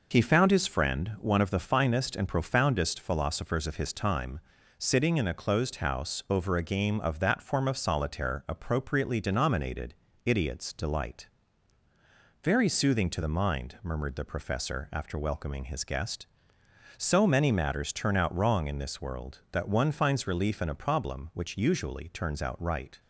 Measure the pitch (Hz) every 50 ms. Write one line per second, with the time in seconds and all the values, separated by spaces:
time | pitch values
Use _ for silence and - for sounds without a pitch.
0 | _ _ - 123 117 - 156 160 190 196 202 185 - - - - 76 67 65 69
1 | 87 110 107 - - 110 104 101 101 95 - 90 - - 131 127 139 127 117 127
2 | 131 - - - 98 - - 85 80 - - 123 135 143 127 90 80 - - -
3 | - - 90 78 73 73 - - 82 - 85 82 73 78 - - 78 - - -
4 | - 104 90 67 62 64 67 78 - _ _ _ _ _ _ _ - - - 127
5 | 143 165 170 156 113 90 82 - - - 101 110 127 127 - - 85 71 65 65
6 | 71 - - - - - 101 95 85 95 90 87 82 - 98 98 101 104 104 110
7 | - 82 80 78 92 95 - - - - - 135 135 131 135 - - 92 82 73
8 | 73 71 - - 69 64 65 73 - - 80 - - - 117 135 - - - 139
9 | 135 - 127 110 90 101 95 113 143 160 123 82 69 65 62 64 62 60 - _
10 | _ _ _ _ _ 120 120 107 80 69 62 - - - - - 85 76 76 76
11 | 64 58 - - - - _ _ _ _ _ _ _ _ _ _ _ _ _ _
12 | _ _ _ - - _ _ _ - 156 196 254 233 170 - - - 139 131 110
13 | 95 85 - - 82 76 78 87 101 98 78 65 60 64 - - - 87 80 76
14 | 73 71 69 73 73 - - 76 - - 69 67 - - 65 65 76 - - 78
15 | 73 - - 76 73 76 71 - - 73 71 69 67 67 69 - - - 73 65
16 | 82 - - - - _ _ _ _ _ _ _ _ _ _ - - - - -
17 | - - - 185 214 196 139 135 151 143 113 90 76 71 69 71 73 - - -
18 | - 110 101 95 87 78 - 85 101 117 113 92 78 71 71 69 69 67 - -
19 | 71 67 65 62 62 64 - - _ _ - 92 - - 98 110 135 156 143 -
20 | 160 139 139 127 - - 90 87 98 107 107 - 90 80 69 - - - 151 156
21 | 98 67 65 67 69 80 _ - 85 - - - 104 151 185 135 - 69 65 67
22 | - 82 - - 90 78 76 73 76 64 - - 85 85 80 69 65 - - -
23 | _